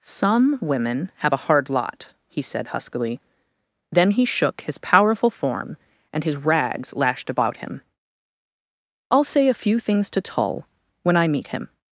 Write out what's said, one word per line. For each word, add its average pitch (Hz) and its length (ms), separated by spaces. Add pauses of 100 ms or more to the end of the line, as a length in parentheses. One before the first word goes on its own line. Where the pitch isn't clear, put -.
"Some, 247 580
women, 131 560
have 143 180
a - 160
hard 143 180
lot," - 460 (160)
he 143 120
said, 120 260
huskily. 120 520 (720)
Then 180 200
he 240 140
shook - 360
his - 180
powerful 214 520
form, - 460 (360)
and 156 120
his 151 120
rags 143 580
lashed 127 360
about 123 280
him. - 240 (1300)
"I'll 277 140
say 277 240
a 247 60
few 220 260
things 202 320
to 190 100
Tull, - 460 (340)
when 175 140
I 170 100
meet 147 220
him." - 220 (220)